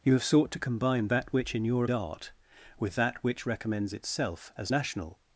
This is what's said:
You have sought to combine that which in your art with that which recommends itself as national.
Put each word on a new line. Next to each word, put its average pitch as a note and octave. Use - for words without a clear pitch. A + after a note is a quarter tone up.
You C3
have B2+
sought D3+
to -
combine A#2+
that B2
which C3
in A2+
your A#2+
art G#2
with G#2+
that A#2+
which B2
recommends G#2+
itself -
as G#2+
national. G#2+